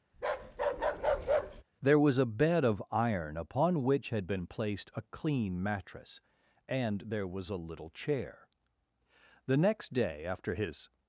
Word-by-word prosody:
There 145 +2 +8
was 145 -3 +6
a 135 - +6
bed 150 +7 +4
of 110 -4 +2
iron 95 -9 0
upon 145 - +2
which 140 +2 +2
had 105 -6 -2
been 90 -1 -3
placed 105 -1 -5
a - - -6
clean 110 - -2
mattress, 100 -2 -6 0.5
and 115 -6 -1
there 105 -2 -3
was 95 +1 -7
a 100 - -3
little 80 -2 -10
chair. 140 - -5 1.0
The 130 - +3
next 205 +8 +2
day - - -1
after - - -4
his - - -5
110 Hz, 135 wpm, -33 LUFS, 95-140 Hz, 1.0 s, There